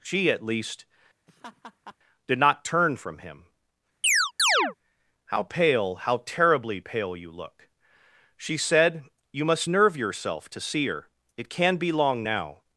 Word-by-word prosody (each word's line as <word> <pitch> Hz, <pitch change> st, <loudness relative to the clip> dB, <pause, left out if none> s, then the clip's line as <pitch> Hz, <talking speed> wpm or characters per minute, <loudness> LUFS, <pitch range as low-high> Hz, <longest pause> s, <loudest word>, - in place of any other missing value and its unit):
She, 180 Hz, -1 st, 0 dB
at -, -, -5 dB
least, 110 Hz, 0 st, -6 dB, 1.4 s
did 130 Hz, -, +1 dB
not 145 Hz, +2 st, +3 dB
turn 165 Hz, -4 st, +2 dB
from -, -, -13 dB
him!" -, -, -19 dB, 1.8 s
How -, -, -2 dB
pale, 95 Hz, -2 st, +1 dB
how 120 Hz, +5 st, -2 dB
terribly 140 Hz, -, +2 dB
pale 90 Hz, 0 st, -6 dB
you 85 Hz, -1 st, -16 dB
look!" 85 Hz, -, -17 dB, 0.7 s
she 160 Hz, -, -6 dB
said. 160 Hz, +1 st, +3 dB, 0.3 s
"You 145 Hz, +2 st, -4 dB
must 165 Hz, +1 st, 0 dB
nerve 200 Hz, 0 st, +4 dB
yourself 115 Hz, -5 st, -6 dB
to -, -, -13 dB
see -, -, -2 dB
her -, -, -7 dB, 0.3 s
it 120 Hz, -, -12 dB
can 180 Hz, +1 st, +2 dB
be 170 Hz, -1 st, -2 dB
long 135 Hz, -7 st, 0 dB
now 100 Hz, -10 st, -5 dB
145 Hz, 135 wpm, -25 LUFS, 110-170 Hz, 1.8 s, nerve